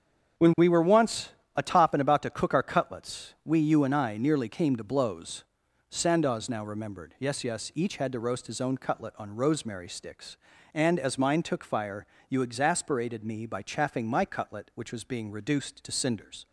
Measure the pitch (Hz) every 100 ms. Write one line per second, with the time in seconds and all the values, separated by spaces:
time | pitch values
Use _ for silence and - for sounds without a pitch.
0 | _ _ _ _ 170 165 175 170 165 220
1 | 233 - - _ _ - - 185 160 143
2 | 139 147 127 - 175 139 - 180 - 90
3 | - - - _ 143 160 151 156 139 143
4 | 123 107 135 151 113 - 156 117 104 135
5 | 120 82 85 - _ _ _ _ _ -
6 | 175 170 147 113 110 113 104 104 110 92
7 | 78 _ 135 143 123 113 - 156 196 -
8 | 135 123 120 123 - 110 127 131 - 135
9 | 107 - 104 104 139 160 117 95 87 -
10 | 85 - - - _ - _ 156 160 170
11 | 131 123 135 156 - 175 - 117 104 101
12 | - _ _ 131 123 117 147 175 - 131
13 | 120 117 107 110 113 98 - - 147 139
14 | 113 147 196 - - 104 - - 117 120
15 | - 120 107 107 104 147 - - - -
16 | 131 104 - - -